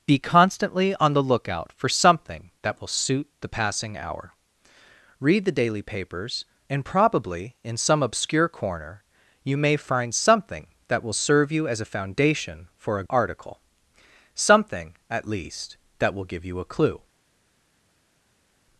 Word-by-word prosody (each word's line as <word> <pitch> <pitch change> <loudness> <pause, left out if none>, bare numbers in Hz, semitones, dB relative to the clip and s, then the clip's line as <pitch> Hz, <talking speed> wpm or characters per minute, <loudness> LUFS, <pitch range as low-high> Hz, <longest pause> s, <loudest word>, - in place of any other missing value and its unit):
Be 145 -3 +5
constantly 185 +4 +4
on 155 -4 +3
the 140 -1 +3
lookout 125 -4 -2
for - - -3
something 90 - +3
that - - -4
will - - -12
suit 135 +3 0
the - - -10
passing 105 0 -3
hour, - - -11 0.9
read 175 +10 +3
the 185 - +2
daily 110 - -1
papers 100 -4 -7 0.2
and 140 0 -3
probably 130 - 0
in 115 0 -8
some 155 +4 +3
obscure 155 +7 +1
corner 85 - -8 0.4
you 135 +1 -2
may 145 0 +3
find 125 -5 -3
something 165 - +3 0.2
that - - -1
will 110 -2 -6
serve 145 +6 +3
you 155 0 -1
as 120 - -3
a 110 - -6
foundation 95 - -2
for 100 - -4
a - - -7
article - - -2 0.7
something, 205 - +3
at - - -5
least, 95 -8 -8 0.2
that - - +1
will 100 -1 -8
give 90 -1 -11
you 90 0 -8
a 90 - -6
clue. - - -1
125 Hz, 145 wpm, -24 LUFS, 100-155 Hz, 0.9 s, Be